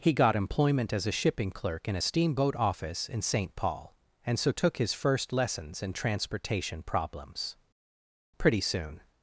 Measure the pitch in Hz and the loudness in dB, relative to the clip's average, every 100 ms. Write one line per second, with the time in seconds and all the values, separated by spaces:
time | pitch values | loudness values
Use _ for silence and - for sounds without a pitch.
0 | 170 135 120 110 98 - 147 139 113 107 | 4 6 6 6 0 4 4 4 2 0
1 | 98 - 165 - 98 - 92 82 - 92 | 0 2 0 2 -4 -2 -4 -2 -2 -2
2 | - 165 165 127 139 135 107 - 80 85 | 0 2 2 2 0 2 0 0 -6 -6
3 | - 113 - 113 92 - 90 73 - _ | -6 -4 0 0 -2 -2 -2 -2 -12 _
4 | _ _ - 120 143 - 175 - 117 - | _ _ -2 0 0 2 0 2 -2 0
5 | 143 135 - 127 127 - 76 87 98 - | 0 0 0 -2 -2 -4 -10 -8 -6 -2
6 | 117 104 - 104 - 101 - 82 - 95 | -2 -2 -4 -6 -2 -4 -2 -8 -2 -2
7 | 80 80 69 - - - _ _ _ _ | -2 -10 -14 -10 -10 -12 _ _ _ _
8 | _ _ _ _ 165 110 - 92 78 82 | _ _ _ _ 4 4 0 -4 -6 -10
9 | _ _ | _ _